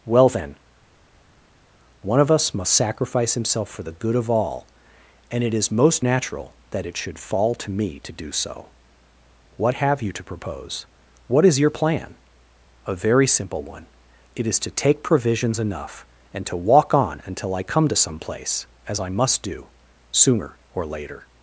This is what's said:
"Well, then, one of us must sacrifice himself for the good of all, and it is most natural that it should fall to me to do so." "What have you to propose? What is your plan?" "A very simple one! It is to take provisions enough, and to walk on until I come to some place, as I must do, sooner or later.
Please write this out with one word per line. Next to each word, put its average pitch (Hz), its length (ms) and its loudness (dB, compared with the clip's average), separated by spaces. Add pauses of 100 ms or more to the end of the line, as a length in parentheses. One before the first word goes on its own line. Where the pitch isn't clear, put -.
"Well, 123 240 6
then, 76 280 -4 (1400)
one 110 180 2
of 147 100 4
us 156 240 2
must 92 200 -2
sacrifice 120 600 0
himself 113 360 -2
for - 140 -12
the 80 100 -10
good 113 220 -2
of 117 140 0
all, 87 380 0 (640)
and 120 120 0
it 113 100 0
is 110 180 -2
most 127 320 4
natural 123 540 -2 (160)
that 92 160 -6
it 85 100 -10
should 82 220 -8
fall 110 360 0
to - 160 -10
me 95 300 -4
to - 120 -14
do 78 200 -12
so." - 380 -8 (880)
"What 117 180 0
have 143 280 0
you 101 100 -2
to - 100 -10
propose? 80 640 -12 (400)
What 143 180 4
is 147 140 6
your 147 120 4
plan?" - 460 -4 (680)
"A 98 100 -4
very 117 320 4
simple 82 360 -4
one! 80 240 -16 (480)
It 113 120 -4
is 104 140 -2
to 87 100 -8
take 143 320 0
provisions 117 560 2
enough, 95 460 -6 (280)
and 95 140 -8
to 92 100 -6
walk 113 360 4
on 123 320 2
until 92 300 -6
I 95 80 -4
come 156 260 2
to 110 80 0
some 78 220 -2
place, - 480 -8 (200)
as 104 120 -4
I 92 100 -4
must 107 340 0
do, 67 260 -10 (420)
sooner 101 480 2 (160)
or 87 100 -4
later. 73 440 -10 (140)